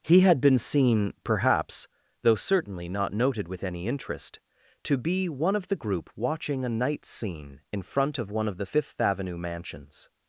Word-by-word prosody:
He 175 +3 +7
had 175 -8 +6
been 140 -2 +6
seen, 120 -5 +4
perhaps, - - +1 0.3
though 115 -1 +5
certainly 100 - +1
not 100 +2 -2
noted 115 -3 0
with 90 +1 -8
any 90 0 -4
interest, 135 +3 -5 0.4
to 140 - +2
be 180 +8 -1
one 170 +6 0
of 185 -3 -7
the 200 - 0
group 100 - -4
watching 135 +2 -2
a 125 - -2
night 125 +6 -1
scene 75 - -3
in 100 - -3
front 140 +7 -1
of 115 -4 -4
one 110 +1 -2
of 100 -4 -4
the 100 - -4
Fifth 150 +8 -2
Avenue 95 -3 0
mansions. 85 -4 -7
115 Hz, 180 wpm, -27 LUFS, 95-145 Hz, 0.4 s, He